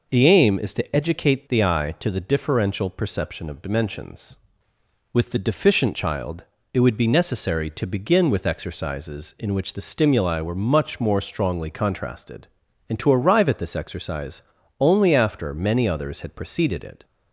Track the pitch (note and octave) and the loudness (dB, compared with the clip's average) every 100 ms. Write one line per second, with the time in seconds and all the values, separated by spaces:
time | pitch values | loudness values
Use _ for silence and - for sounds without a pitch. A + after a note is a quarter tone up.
0 | _ B2 C#3 F#3+ A#2 G2 G2 - - D3 | _ 4 6 8 6 4 -2 -4 -2 -2
1 | D#3 D#3+ D3 C3+ _ A#2 G2 D#2+ D2 - | 0 0 2 0 _ 2 2 2 -2 -4
2 | A2 F#2 F2+ C#3+ - B2+ G2+ - F#2+ - | -4 -4 -2 -2 0 0 0 -2 -6 -4
3 | G#2+ - D#2 - D#2+ C#2+ F#2 A2 A2 - | -6 -4 -6 -8 -10 -8 -4 -2 -2 -6
4 | G1+ F2 - - _ _ _ _ _ _ | -12 -16 -20 -20 _ _ _ _ _ _
5 | _ A#2+ - A#2 G2+ - G3 - A#2 - | _ 0 0 -2 -2 2 2 4 0 0
6 | E2+ D2 B1 E2+ - _ _ - B2 A2 | -4 -2 -6 -10 -14 _ _ 2 2 4
7 | A#2 C#3+ F3 A#2 - D#2+ D#2 - F#2+ G2 | 2 2 0 -4 -2 -2 -4 -6 -6 -6
8 | G#2 F3+ E3+ G2 - D#2+ F2+ - D#2+ C#2 | 0 2 4 2 0 -4 -8 -6 -6 -6
9 | D#2 D2 D2+ - G#2 G2 - - - - | -8 -10 -12 -8 -4 -2 -4 -8 -10 0
10 | D3+ B2+ F2+ E2 D#2+ F2 A2 D3+ - - | 2 4 2 0 -2 -4 0 0 0 -2
11 | A2 G2+ - - F#2+ F2 D#2+ - G#2 F2+ | 0 0 -2 -2 -2 0 -6 -2 -4 -2
12 | B1 - - A1+ - _ _ _ _ A2 | -8 -10 -14 -16 -18 _ _ _ _ -2
13 | D3 C3 C#3+ A3 E3+ - E2+ D#2+ - F2 | 2 4 4 4 2 0 -4 -6 -6 -10
14 | - D#2 C2+ - _ _ _ _ C#3+ G3+ | -6 -6 -6 -12 _ _ _ _ 2 4
15 | G3 C#3+ A2 - D2+ D2 G2+ A#2+ A2+ D#2 | 4 4 2 -2 -8 -2 0 2 0 -2
16 | C#2+ E2+ D2+ - - - D#3+ E2 - - | -4 -8 -12 -10 -8 -2 -2 -2 -8 -18
17 | _ _ _ | _ _ _